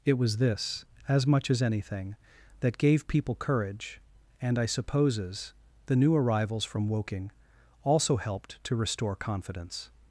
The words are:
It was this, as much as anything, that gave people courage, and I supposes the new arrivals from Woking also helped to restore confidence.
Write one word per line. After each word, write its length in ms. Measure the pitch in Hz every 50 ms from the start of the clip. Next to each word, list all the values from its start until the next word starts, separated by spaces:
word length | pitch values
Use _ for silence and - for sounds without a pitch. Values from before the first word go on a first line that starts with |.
| _
It 140 | 143 135
was 200 | 123 123 113 104
this, 460 | 110 131 123 104 - - - - - - _ - - -
as 200 | - 139 139 127
much 240 | 143 143 135 - -
as 100 | 135 117
anything, 540 | 127 117 110 104 98 - 104 98 95 95 104 _ _ - - - - - - -
that 180 | - 123 - -
gave 280 | - 143 151 147 -
people 280 | - - 151 - - 117
courage, 640 | - - - 139 117 104 98 98 110 - - - - - - - - _ _ _ _
and 160 | - 123 120
I 80 | 120 117
supposes 880 | 110 - - 113 - - 143 147 143 117 107 95 90 98 - - - _ - - _ _ - _
the 100 | - 135
new 200 | 127 135 156 165
arrivals 500 | 151 127 120 110 107 107 104 113 110 -
from 240 | - - 110 104 104
Woking 420 | 107 107 104 - 101 92 95 101 _ _ _ _ _ _ _ _ _ _ -
also 340 | 135 147 160 - - 139
helped 460 | 107 - 110 98 95 - - - - _
to 120 | - 127
restore 400 | 113 110 - - - 113 104 98
confidence. 760 | - - 117 104 95 - - 92 90 85 90 - - - - - - - _